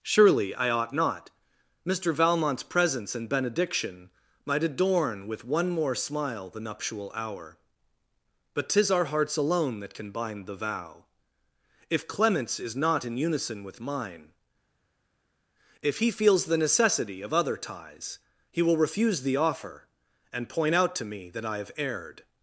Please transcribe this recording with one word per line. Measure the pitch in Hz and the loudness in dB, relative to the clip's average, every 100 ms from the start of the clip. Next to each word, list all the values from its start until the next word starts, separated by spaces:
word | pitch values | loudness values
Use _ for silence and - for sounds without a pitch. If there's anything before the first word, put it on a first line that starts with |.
Surely | - - 202 135 98 | 2 8 8 8 0
I | 95 123 | 0 2
ought | 117 117 | 2 0
not. | 143 156 87 - _ _ _ _ _ | 0 0 0 -12 _ _ _ _ _
Mister | 170 185 175 | -4 0 0
Valmont's | 147 165 170 151 127 | 2 4 4 0 -2
presence | - 175 175 135 101 | -2 2 2 0 -6
and | 120 110 | -8 -2
benediction | 135 127 117 180 - 107 90 90 _ _ _ | -2 0 -2 -2 -2 -4 -8 -20 _ _ _
might | - 143 | -4 0
adorn | 160 135 190 185 139 101 101 | 0 2 2 2 2 -2 -6
with | 110 | -8
one | 117 156 180 | -2 0 0
more | 175 147 | 0 0
smile | 123 - 147 143 113 95 | -2 -4 -4 -4 -6 -8
the | 110 | -8
nuptial | 110 104 - 107 98 | -8 -6 -6 -6 -6
hour, | 110 110 95 80 85 _ _ _ _ _ _ _ _ _ | -6 -6 -8 -12 -18 _ _ _ _ _ _ _ _ _
but | - 143 | -6 0
'tis | 202 185 | 2 4
our | 185 | 2
hearts | 151 151 151 - | 2 0 0 0
alone | 147 175 143 107 | 0 2 0 -4
that | 101 | -10
can | - 104 | -10 -10
bind | 110 113 104 95 | -6 -6 -6 -10
the | |
vow. | 95 107 101 85 82 _ _ _ _ _ _ _ _ _ | -6 -4 -6 -8 -16 _ _ _ _ _ _ _ _ _
If | 165 - | -2 -2
Clement's | - 220 175 117 - | 2 2 2 -2 -6
is | 120 | -6
not | 117 160 165 | 0 0 0
in | 123 120 | -2 -2
unison | 165 156 - 104 | -2 -2 -4 -8
with | 98 - | -10 -10
mine, | 127 143 104 85 76 _ _ _ _ _ _ _ _ _ _ _ _ _ _ _ | -8 -6 -6 -10 -18 _ _ _ _ _ _ _ _ _ _ _ _ _ _ _
if | 147 - | -4 2
he | 233 | 0
feels | - 208 190 | 4 6 6
the | 160 160 | 2 2
necessity | 151 - 226 - 107 95 | 2 4 4 2 -2 -6
of | 104 | 0
other | 160 143 107 | 0 0 -4
ties, | - 92 80 76 - - _ _ _ | -6 -12 -14 -16 -16 -16 _ _ _
he | 175 | 0
will | 170 160 | 2 4
refuse | 151 202 226 160 | 2 4 2 2
the | 135 131 | 0 2
offer, | 160 139 95 73 _ _ _ _ _ | 2 0 -10 -16 _ _ _ _ _
and | 123 117 | -8 -4
point | - 156 | 0 4
out | 175 175 - | 4 2 0
to | |
me | 107 104 90 | -6 -8 -8
that | 113 | -6
I | 110 104 | -4 -4
have | 101 - | -6 -6
erred. | 139 104 80 - _ _ | -6 -6 -10 -18 _ _